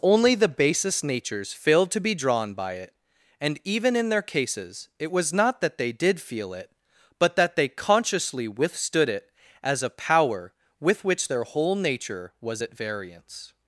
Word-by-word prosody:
Only 225 +7 +6
the 220 -1 +5
basest 165 +5 +2
natures 115 -8 -4
failed 170 +4 +4
to 220 - 0
be 220 0 +1
drawn 120 - 0
by 95 -1 -6
it, 90 0 -12 0.5
and 150 0 -2
even 230 +5 +1
in 230 -1 +1
their 215 -1 +2
cases 125 - -4
it 155 +2 -5
was 180 -4 +1
not 230 +7 +2
that 170 -3 -1
they 120 - -2
did 175 - +1
feel 105 -6 -8
it, 90 - -13 0.5
but 175 0 +4
that 175 0 +4
they - - +3
consciously 190 - +1
withstood 160 - 0
it 100 - -6 0.3
as 135 -1 -1
a 125 - -1
power 150 - +1 0.3
with 185 +7 +1
which 185 -3 +1
their 120 - -2
whole 155 +9 -1
nature 125 - -4
was 115 -1 -6
at 115 - -6
variance. 100 -7 -10
155 Hz, 175 wpm, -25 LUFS, 115-190 Hz, 0.5 s, Only